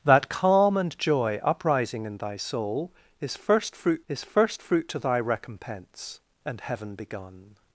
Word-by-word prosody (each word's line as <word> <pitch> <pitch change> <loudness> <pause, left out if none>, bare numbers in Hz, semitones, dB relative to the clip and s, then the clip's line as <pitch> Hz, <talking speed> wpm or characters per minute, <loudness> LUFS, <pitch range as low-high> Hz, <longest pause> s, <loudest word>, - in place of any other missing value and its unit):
That 140 -1 +7
calm 195 +2 +5
and 175 -5 -2
joy 120 -9 +1
uprising 135 -10 0
in 105 -1 -9
thy 105 0 -7
soul 115 - -4 0.3
Is 140 -6 -6
first 210 0 +2
fruit 330 -1 -1
Is - - -6
first 215 0 +2
fruit 170 -1 0
to - - -5
thy 125 -2 +1
recompense, 110 -4 -7 0.2
And - - -7
heaven 105 -1 -8
begun." 100 -1 -13
125 Hz, 155 wpm, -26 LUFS, 105-175 Hz, 0.3 s, That